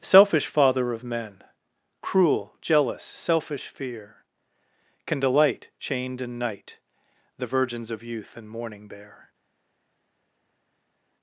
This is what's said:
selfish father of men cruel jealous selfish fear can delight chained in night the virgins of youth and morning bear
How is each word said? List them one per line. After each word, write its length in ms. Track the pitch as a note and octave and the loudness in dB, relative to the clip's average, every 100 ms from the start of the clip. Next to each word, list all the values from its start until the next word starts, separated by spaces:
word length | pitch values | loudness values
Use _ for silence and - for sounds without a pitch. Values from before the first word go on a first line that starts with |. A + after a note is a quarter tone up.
selfish 440 | - F#3+ G#3 D#3 - | 8 8 8 2 0
father 460 | - C#3 B2+ B2 | 2 2 2 -2
of 100 | A#2 | -4
men 400 | A#2+ A#2 A2 G2 - _ _ _ _ _ | -4 -6 -6 -16 -20 _ _ _ _ _
cruel 540 | - F#3+ E3+ A#2+ G2+ _ | -2 4 4 2 -2 _
jealous 440 | - D3+ C3 G2+ | 2 2 4 -4
selfish 640 | - - - E3 - C#3+ - | -12 -8 0 0 0 -10 -10
fear 480 | - C3 A#2 G#2 - _ _ _ _ _ _ _ _ | -10 -8 -8 -12 -20 _ _ _ _ _ _ _ _
can 140 | - C#3+ | -6 0
delight 500 | C3+ C3+ D3+ A2 - _ | 2 4 4 2 -12 _
chained 440 | - B2+ B2+ B2+ | -6 -6 -6 -8
in 180 | B2 A#2+ | -8 -6
night 400 | A#2+ G2+ - - _ _ _ _ _ - | -6 -8 -16 -20 _ _ _ _ _ -10
the 80 | |
virgins 460 | A#2+ C3 B2+ A#2 A2 | -4 0 -2 -4 -6
of 100 | A2 | -8
youth 340 | A#2 A2+ G2+ | -6 -8 -8
and 140 | - G#2+ | -16 -12
morning 380 | A2+ A#2 G#2 G#2 | -10 -10 -10 -16
bear 400 | G2+ G#2 - - _ _ _ _ _ _ _ _ _ _ _ _ _ _ _ _ _ _ _ | -16 -18 -20 -20 _ _ _ _ _ _ _ _ _ _ _ _ _ _ _ _ _ _ _